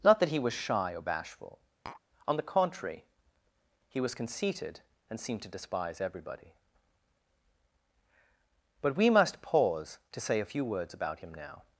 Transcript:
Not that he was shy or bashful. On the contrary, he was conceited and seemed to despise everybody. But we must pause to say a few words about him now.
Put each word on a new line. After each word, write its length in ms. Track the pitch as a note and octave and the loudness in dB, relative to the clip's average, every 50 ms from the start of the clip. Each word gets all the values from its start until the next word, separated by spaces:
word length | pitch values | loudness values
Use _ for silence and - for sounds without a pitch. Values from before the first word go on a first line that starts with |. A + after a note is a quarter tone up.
| - | 10
Not 160 | G3 A3 G#3+ | 8 8 8
that 100 | F3+ D#3 | 6 2
he 100 | D#3 D3 | 2 0
was 140 | B2 A#2+ - | 0 0 -2
shy 400 | - - - B2 G#2 F#2 F2+ F2 | -2 -2 0 0 0 0 -2 -4
or 60 | E2+ | -6
bashful. 580 | D#2 F2 E2 D#2+ E2 - - _ - G1+ - _ _ _ _ _ _ - - - _ _ _ _ _ - | -2 -2 -2 -2 -4 -8 -14 _ -16 -18 -18 _ _ _ _ _ _ -14 -14 -14 _ _ _ _ _ -2
On 80 | D3+ | -2
the 120 | D3+ - - | -2 -2 0
contrary, 560 | - F#3+ F#3 F3 - - - F2 D#2+ - _ _ _ _ _ _ _ _ _ _ _ _ _ _ _ _ _ _ | 2 2 2 2 -2 -6 -8 -8 -8 -10 _ _ _ _ _ _ _ _ _ _ _ _ _ _ _ _ _ _
he 120 | _ C3 | _ -2
was 140 | B2+ B2 | -2 -2
conceited 680 | - - A#2+ A2+ - - - G3+ - - - D#2+ D#2+ - _ _ _ _ _ _ | -4 -6 -8 -8 -4 -2 -2 -2 -2 -4 -8 -10 -12 -14 _ _ _ _ _ _
and 100 | A2 A2+ | -10 -8
seemed 240 | - - A#2 G2+ | -6 -6 -6 -6
to 60 | - G2+ | -6 -10
despise 520 | F2+ F#2+ - - G2 F#2 F2 E2+ E2+ - | -12 -12 -8 -6 -4 -4 -4 -4 -4 -4
everybody. 540 | F#2+ F#2 - F2+ D#2 D2+ C2+ - - - _ _ _ _ _ _ _ _ _ _ _ _ _ _ _ _ _ _ _ _ _ _ _ _ _ _ _ _ _ _ _ _ _ _ _ _ _ _ _ _ _ _ _ _ _ _ | -4 -4 -4 -8 -10 -10 -12 -12 -14 -20 _ _ _ _ _ _ _ _ _ _ _ _ _ _ _ _ _ _ _ _ _ _ _ _ _ _ _ _ _ _ _ _ _ _ _ _ _ _ _ _ _ _ _ _ _ _
But 140 | - C#3+ C3+ | -2 -2 2
we 120 | E3+ G#3+ A#3+ | 4 4 8
must 340 | A3+ G#3 F3+ D3+ - - | 8 8 6 6 0 -10
pause 560 | - - - D#3 B2 F#2+ E2 D#2 D#2 - - - _ _ | -6 2 4 4 4 4 2 -2 -6 -10 -14 -18 _ _
to 80 | - B2+ | -12 -10
say 200 | - - A#2+ G#2+ | -2 0 0 0
a 40 | |
few 220 | G#2 - - D3 C3+ | 0 -2 -4 -4 -2
words 300 | A#2 G#2 F#2 F2 E2 - | -2 -2 -4 -4 -6 -6
about 260 | - F2+ D#2 D#2+ | -6 -6 -6 -6
him 160 | - - E2 D#2+ | -8 -12 -14 -14
now. 300 | D#2 D2 C#2+ D2 - - _ _ | -14 -14 -14 -16 -18 -20 _ _